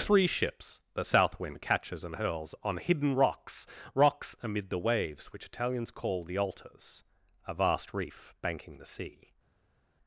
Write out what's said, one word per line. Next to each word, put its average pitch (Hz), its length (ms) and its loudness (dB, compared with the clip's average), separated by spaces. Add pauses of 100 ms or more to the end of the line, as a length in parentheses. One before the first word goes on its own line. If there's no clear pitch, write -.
Three 196 240 6
ships - 560 -2 (140)
the 90 100 0
south - 340 4
wind 76 220 -6
catches 87 460 -2
and 82 100 -6
hurls 82 480 -2
on 95 140 0
hidden 143 380 0
rocks, - 520 0 (260)
rocks - 480 4
amid 104 280 -4
the 92 100 -2
waves 92 540 -2
which - 120 -12
Italians 123 460 -4
call 92 320 -2
the 90 140 -4
Altars, - 640 -6 (420)
a 90 80 -4
vast 87 400 2
reef 90 480 -6
banking 82 360 -6
the 69 100 -14
sea. - 460 -12 (720)